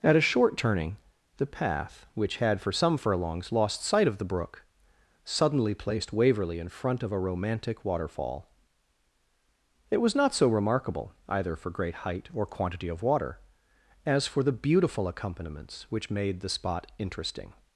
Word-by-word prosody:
At 155 - +8
a 160 - +8
short 125 -5 +5
turning 95 -4 0 0.4
the - - +1
path, - - -4
which 105 -3 -1
had 110 -5 +2
for 100 - -1
some 170 - +4
furlongs 90 - -2
lost 110 -2 +1
sight 210 0 +5
of 100 - +1
the 105 - -4
brook, 90 -2 -5 0.6
suddenly 140 -9 +2
placed 105 +7 -4
Waverley 105 -7 +3
in 85 +1 -8
front 125 +5 -2
of 110 - -3
a 100 - -1
romantic 105 +5 -3
waterfall. 80 -9 -4 1.4
It - - +3
was 230 +1 +4
not 280 -1 +5
so 275 - +6
remarkable 110 +3 +1 0.2
either 95 -3 -1
for 80 +3 -8
great 85 0 -4
height - - -6
or - - -1
quantity 90 0 -4
of 85 -1 -6
water - - +1 0.6
as 140 -1 +3
for 140 - +1
the 145 +1 +3
beautiful 140 - +3
accompaniments 85 -5 -9
which 110 -1 -4
made 100 -3 -2
the 95 +1 -7
spot - - -3
interesting. - - -6
105 Hz, 160 wpm, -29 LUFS, 90-125 Hz, 1.4 s, At